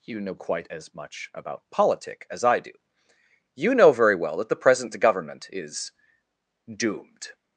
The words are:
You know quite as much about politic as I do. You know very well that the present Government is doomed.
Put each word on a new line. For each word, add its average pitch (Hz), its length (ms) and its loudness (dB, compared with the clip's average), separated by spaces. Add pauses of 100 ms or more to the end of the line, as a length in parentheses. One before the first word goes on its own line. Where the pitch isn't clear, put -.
You 113 160 -10
know 98 160 -8
quite 87 340 -6
as 80 240 -16
much - 400 -16
about 78 360 -12
politic - 600 -2
as 90 140 -6
I 117 160 4
do. - 120 -18 (840)
You 196 200 -2
know 196 180 8
very 107 240 4
well 82 200 -6
that 104 120 -6
the - 80 -2
present 123 440 2
Government 92 520 0
is 78 400 -12 (840)
doomed. 104 520 -8 (280)